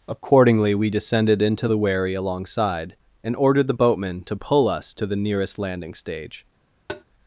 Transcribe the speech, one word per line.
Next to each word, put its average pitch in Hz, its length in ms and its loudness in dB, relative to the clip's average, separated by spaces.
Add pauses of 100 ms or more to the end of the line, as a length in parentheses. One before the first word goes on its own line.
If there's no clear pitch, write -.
Accordingly 113 640 4
we 107 160 0
descended 107 540 2
into 107 240 0
the 110 120 0
wherry 95 360 0
alongside, 92 840 -4 (260)
and 117 140 -4
ordered 139 320 4
the 131 60 -2
boatman 98 540 0
to 107 100 -6
pull 131 340 2
us 82 260 -4
to 107 140 -4
the 101 80 -4
nearest 101 420 -2
landing 90 380 -6
stage. - 500 -12 (800)